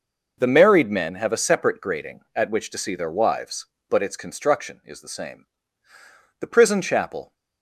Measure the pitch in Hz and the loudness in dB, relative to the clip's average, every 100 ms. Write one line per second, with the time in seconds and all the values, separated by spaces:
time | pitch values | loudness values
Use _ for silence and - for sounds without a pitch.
0 | _ _ _ _ 123 139 202 190 113 104 | _ _ _ _ 4 8 8 6 2 -2
1 | 82 92 110 110 - 165 123 - 101 78 | -4 -4 -4 -2 0 0 0 -2 -6 -6
2 | 69 67 _ 113 104 104 - - - 87 | -8 -18 _ -4 -2 -4 -6 -10 -8 -6
3 | 82 87 107 65 60 - - _ _ 107 | -6 0 0 -2 -8 -14 -16 _ _ -2
4 | 98 - 87 - 147 143 - 71 60 73 | -2 -8 -14 -4 0 0 -2 -18 -20 -18
5 | 76 - 78 64 _ _ _ _ _ - | -16 -12 -12 -14 _ _ _ _ _ -20
6 | - _ _ _ - - 226 143 - 117 | -20 _ _ _ 0 4 4 4 0 -2
7 | 85 73 - _ _ _ | -2 -10 -14 _ _ _